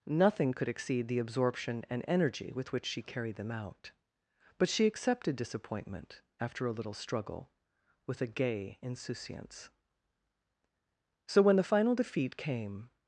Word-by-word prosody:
Nothing 160 Hz, -3 st, +5 dB
could 125 Hz, -, -2 dB
exceed 120 Hz, 0 st, -2 dB
the 125 Hz, 0 st, 0 dB
absorption 120 Hz, 0 st, -1 dB
and 120 Hz, 0 st, -3 dB
energy 160 Hz, -, +1 dB
with 130 Hz, +1 st, -6 dB
which 125 Hz, -1 st, -2 dB
she -, -, -2 dB
carried 115 Hz, -2 st, -6 dB
them 105 Hz, +3 st, -7 dB
out. 105 Hz, -5 st, -9 dB, 0.7 s
But 185 Hz, -, +4 dB
she 220 Hz, +4 st, +5 dB
accepted 220 Hz, -, 0 dB
disappointment, 120 Hz, -2 st, -8 dB, 0.2 s
after 120 Hz, +2 st, -3 dB
a 120 Hz, -, 0 dB
little 110 Hz, -2 st, -7 dB
struggle, -, -, -6 dB, 0.6 s
with 130 Hz, -1 st, -5 dB
a 130 Hz, -, +1 dB
gay 110 Hz, -4 st, -2 dB
insouciance. 125 Hz, -2 st, -9 dB, 1.6 s
So 200 Hz, -, +8 dB
when 200 Hz, -1 st, +8 dB
the 190 Hz, -, +6 dB
final 215 Hz, +5 st, +4 dB
defeat 240 Hz, -, -1 dB
came 115 Hz, -6 st, -6 dB
125 Hz, 140 wpm, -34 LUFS, 115-160 Hz, 1.6 s, So